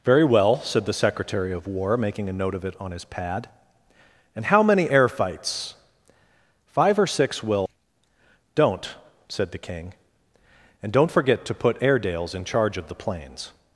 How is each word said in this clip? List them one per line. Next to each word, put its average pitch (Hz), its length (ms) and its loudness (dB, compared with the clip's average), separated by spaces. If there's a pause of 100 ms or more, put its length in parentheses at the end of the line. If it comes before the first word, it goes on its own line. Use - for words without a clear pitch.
"Very 135 200 6
well," 117 380 4
said 107 240 -2
the 101 80 -4
secretary 98 580 -2
of 87 160 -6
war, 95 300 -2
making 104 300 -4
a 92 60 -6
note 95 220 -4
of 92 100 -8
it 92 140 -6
on 95 120 -10
his 87 140 -12
pad. 92 420 -8 (880)
"And 117 100 -8
how 208 180 6
many 190 260 4
air 139 180 6
fights?" - 680 -6 (960)
"Five 190 260 2
or 202 100 2
six - 360 -2
will 101 260 -2 (880)
don't," 110 340 2 (380)
said 95 240 -4
the 90 60 -12
King, 87 360 -12 (880)
"and 104 100 -8
don't 139 200 4
forget 131 340 2
to - 80 -6
put 117 280 0
Airedales 98 520 0
in 95 120 -8
charge 107 320 -2
of 87 100 -10
the - 80 -12
'planes. 73 560 -10 (240)